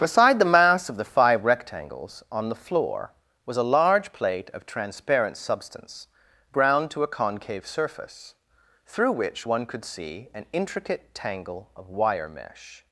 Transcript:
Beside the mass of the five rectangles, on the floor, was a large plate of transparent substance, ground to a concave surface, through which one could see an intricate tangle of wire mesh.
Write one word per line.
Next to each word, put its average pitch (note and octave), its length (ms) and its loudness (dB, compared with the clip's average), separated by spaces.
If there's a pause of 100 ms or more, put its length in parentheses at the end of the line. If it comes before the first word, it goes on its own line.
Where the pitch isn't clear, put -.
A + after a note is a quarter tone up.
Beside A#3 380 6
the G3+ 60 6
mass F3 440 6
of A#2 80 -10
the G#2 80 -4
five A#2+ 400 4
rectangles, E2 840 -2
on A2 180 -4
the A2+ 60 -4
floor, D2+ 580 -4 (320)
was B2 100 -8
a A#2+ 160 0
large F3+ 440 4
plate F#2+ 400 -4
of - 120 -14
transparent G#2+ 720 -2
substance, - 720 -8 (460)
ground C#3+ 380 2
to D3 120 -2
a D3 40 -2
concave G#2 600 -6
surface, - 680 -10 (520)
through A#3+ 260 0
which A2+ 340 -4
one A#2 220 -2
could A#2 180 -12
see F2 520 -12
an G#2+ 160 -12
intricate F#3+ 640 -6
tangle F#2 600 -10
of F#2 140 -20
wire F#2+ 400 0
mesh. A#1 640 -18